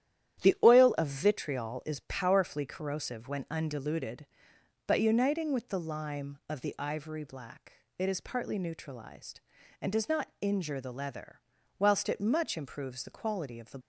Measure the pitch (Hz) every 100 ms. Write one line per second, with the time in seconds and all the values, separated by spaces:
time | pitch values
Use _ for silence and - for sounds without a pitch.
0 | _ _ _ - 190 - 220 247 254 -
1 | 151 139 190 208 - 131 113 123 - 143
2 | _ - 185 196 175 147 143 - 151 151
3 | - 113 120 139 - 160 160 147 139 160
4 | 117 123 - _ _ _ _ _ - -
5 | 220 226 262 302 311 262 - 190 160 156
6 | 151 147 139 139 - 147 156 - 143 151
7 | 156 156 147 135 117 - - _ _ -
8 | 190 190 - 254 - 208 170 165 - 127
9 | - - - - _ _ - _ - 220
10 | 214 311 - _ 202 202 151 139 127 123
11 | 143 120 - - _ _ _ _ 208 202
12 | - - 202 311 320 - 143 - 135 123
13 | - - 220 208 135 117 110 135